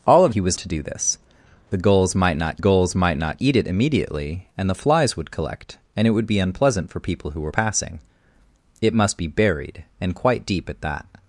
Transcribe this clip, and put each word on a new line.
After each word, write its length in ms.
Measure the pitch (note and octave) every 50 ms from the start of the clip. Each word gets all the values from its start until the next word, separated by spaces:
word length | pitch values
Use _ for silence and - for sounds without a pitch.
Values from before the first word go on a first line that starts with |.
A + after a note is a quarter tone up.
| _
Olive 280 | - C3+ E3+ F#3 D#3
he 120 | G2+ G2+
was 180 | F2+ F#2 E2+ -
to 80 | -
do 140 | F2+ E2+ D2+
this. 360 | C#2+ - - - - - - - _ _ _ _ _ _ - _ _ _
The 80 | -
gulls 380 | F#2 E2 G2+ G2+ F#2+ F#2+ F2 -
might 220 | F#2 F#2 F2+ D#2+
not 180 | C#2+ E2 D#2+ -
gulls 380 | - - G2 G2 F#2 F2+ F2 -
might 220 | F#2 F2+ F2 D#2
not 180 | C#2 D#2+ D#2 B1+ -
eat 160 | A#2+ C3+ C#3
it 120 | A2 -
immediately 800 | - F2+ F#2+ B2 D#3 D3 G2 - - - D2 D2 D2 E2 F#2 - _ _
and 120 | - F#2+ F#2+
the 60 | F#2
flies 400 | - - C#3 D3+ E3 D3+ A#2 -
would 140 | E2+ D2+ -
collect 460 | - - D#2+ B1+ - - - - - _ _ _ _
and 120 | G#2 A2
it 40 | A2+
would 160 | A2 A2 A2+
be 120 | - G#2+ G2
unpleasant 520 | F#2 F#2 F#2 - C#3 C#3 A2+ F#2+ D#2+ -
for 80 | - E2+
people 320 | - - E2+ - - E2
who 100 | D2 E2
were 100 | D2+ D2+
passing. 520 | - - A2 A2 G#2 - - - E2+ E2 _ _ _ _ _ _ _ _ _ _ _ _ _ _ _ _
It 120 | - A2 A2
must 240 | A2+ G#2 G2 -
be 100 | - F2
buried, 580 | D#2+ D2+ - G#2+ G#2 E2 C#2+ C2+ C#2+ - - - _ _ _
and 140 | G2 F2+ F2+
quite 300 | - - B2+ A#2+ - -
deep 240 | - G2+ E2+ - -
at 120 | D#2 -
that. 240 | - D#2 D2+ D2 - - - - _